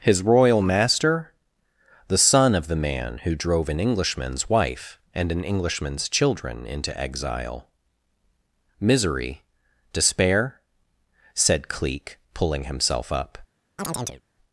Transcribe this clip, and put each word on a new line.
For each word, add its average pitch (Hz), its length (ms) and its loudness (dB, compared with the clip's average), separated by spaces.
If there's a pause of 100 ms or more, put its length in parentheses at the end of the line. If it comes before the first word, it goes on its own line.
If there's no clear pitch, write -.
"His 92 220 4
royal 117 400 6
master? 127 680 2 (760)
The 95 100 0
son 131 380 6
of 82 100 0
the 80 160 -2
man 62 380 -4
who 85 160 -2
drove 82 340 0
an 76 100 -2
Englishman's 85 720 -2
wife 85 480 0 (160)
and 87 180 -2
an 85 120 -2
Englishman's 82 680 -4
children 65 560 -2
into 69 340 -8
exile 62 680 -8 (1120)
misery 80 640 0 (480)
despair?" 98 680 0 (760)
said - 320 0
Cleek, - 500 -6 (160)
pulling 76 300 -2
himself 65 480 -4
up. 67 260 -6 (1160)